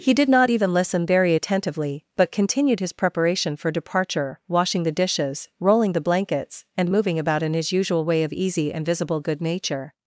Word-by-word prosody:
He 260 -1 +4
did 285 0 +3
not 255 -2 +6
even 205 -6 +2
listen 180 -1 +1
very 185 -2 +4
attentively, 160 -5 -2
but 185 -3 +3
continued 235 +4 +1
his 185 -2 -4
preparation 170 -2 0
for 160 +2 -3
departure, 165 -4 -3
washing 175 0 +1
the 160 - 0
dishes, 155 -5 -1
rolling 205 +2 +3
the 170 - -1
blankets, 175 -2 -2
and 185 0 0
moving 195 -5 +1
about 155 -1 0
in 160 0 -1
his 165 +2 -1
usual 185 -3 +1
way 160 -1 +1
of 155 - -2
easy 170 -2 -2
and 160 - -5
visible 170 -2 -2
good 150 0 -4
nature. 160 -5 -4
175 Hz, 190 wpm, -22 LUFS, 160-190 Hz, -, not